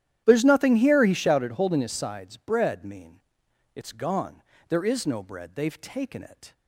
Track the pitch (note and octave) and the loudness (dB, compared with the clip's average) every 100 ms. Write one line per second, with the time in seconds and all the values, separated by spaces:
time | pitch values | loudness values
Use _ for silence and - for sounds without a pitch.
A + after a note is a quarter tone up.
0 | _ _ - A#3+ C4 C#4 C4+ A3+ C4+ D4 | _ _ 4 6 6 4 4 4 4 4
1 | G#3+ F3 F3+ C#3+ A#2+ A2+ F#3+ D#3 A#2 - | 4 2 2 0 0 -4 -2 -2 -2 -6
2 | A#2+ G#2 F#2 - - A3+ F#3 G2+ G2+ G2+ | -8 -10 -16 -20 -6 -2 -2 -4 -14 -16
3 | E2 F2 _ _ _ _ _ - - A2 | -20 -20 _ _ _ _ _ -16 -16 -10
4 | C#3 F#3+ F#2+ - _ _ _ E3+ G3+ C4 | -4 -4 -6 -14 _ _ _ -4 -2 -4
5 | D#3+ A2+ F#2 F#2 F2 A2+ D#3 - - C4 | -4 -6 -10 -14 -12 -8 -8 -8 -14 -10
6 | C#4 G#2 - - - _ | -10 -10 -16 -20 -20 _